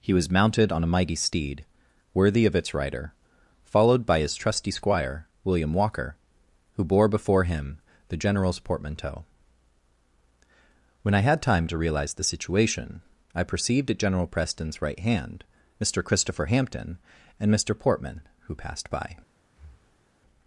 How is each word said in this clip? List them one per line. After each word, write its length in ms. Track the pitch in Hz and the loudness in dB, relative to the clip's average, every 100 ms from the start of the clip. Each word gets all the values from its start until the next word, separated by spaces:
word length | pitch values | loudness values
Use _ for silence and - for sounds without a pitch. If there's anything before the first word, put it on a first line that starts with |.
He 120 | - | 2
was 180 | 92 80 | 2 4
mounted 400 | 90 110 110 107 | 4 4 4 2
on 120 | 82 | 2
a 100 | 85 | 2
mighty 220 | 90 87 | 2 0
steed, 480 | 82 - 87 71 71 - _ _ _ _ | -2 -2 -2 -4 -10 -16 _ _ _ _
worthy 320 | 95 98 110 107 | 2 4 6 4
of 80 | |
its 180 | - - | 2 -2
rider, 400 | 73 69 64 76 _ _ _ _ _ | -4 -4 -6 -10 _ _ _ _ _
followed 400 | _ 104 113 127 | _ 4 6 4
by 160 | 113 80 | 4 2
his 160 | 76 | 2
trusty 360 | - 113 - 101 | -2 -2 -2 -4
squire, 560 | - 101 95 67 71 - _ | -2 0 0 -2 -8 -14 _
William 300 | 95 90 76 | 0 0 0
Walker, 420 | 87 107 - 64 - _ _ _ _ _ | 0 0 -2 -10 -12 _ _ _ _ _
who 100 | - | -6
bore 240 | 87 98 107 | 2 4 4
before 360 | 104 - 95 | 2 2 2
him 360 | 87 80 69 73 _ _ _ | 2 -2 -6 -12 _ _ _
the 80 | 82 | -4
General's 420 | 101 101 92 90 | 0 0 0 -2
portmanteau. 680 | - 90 73 78 - - - _ _ _ _ _ _ _ _ _ _ _ _ _ _ _ _ _ | -6 -6 -6 -8 -8 -10 -16 _ _ _ _ _ _ _ _ _ _ _ _ _ _ _ _ _
When 100 | 104 | 2
I 80 | 101 | 4
had 200 | 113 156 | 4 2
time 260 | 135 92 82 | 2 2 2
to 100 | 82 | -2
realize 380 | 82 76 73 | 0 0 -4
the 80 | - | -4
situation, 760 | - 76 - 92 113 - - - _ _ _ | -4 -4 -2 2 2 0 -10 -16 _ _ _
I 80 | 85 | -6
perceived 460 | 87 90 - 127 131 | -4 -2 0 0 0
at 80 | 101 | 0
General 280 | 101 92 85 | 0 0 0
Preston's 540 | - 82 - 80 - | -2 -4 -4 -8 -4
right 180 | 76 - | -6 -4
hand 440 | 104 110 64 - - _ _ _ | -2 -2 -4 -16 -20 _ _ _
Mister 220 | 107 - | -2 -2
Christopher 440 | - 98 - - 78 | 0 0 0 -4 0
Hampton 520 | 123 131 - 67 87 _ - _ _ | 0 -2 -6 -10 -14 _ -20 _ _
and 120 | 104 | 2
Mister 240 | 107 - | 2 0
Portman, 460 | 104 139 - 69 78 - _ - | 0 0 0 -4 -14 -20 _ -12
who 80 | |
passed 360 | 78 - - - | -10 -10 -12 -8
by. 260 | - - - _ _ _ _ - - _ _ _ _ _ _ | -8 -8 -14 _ _ _ _ -20 -20 _ _ _ _ _ _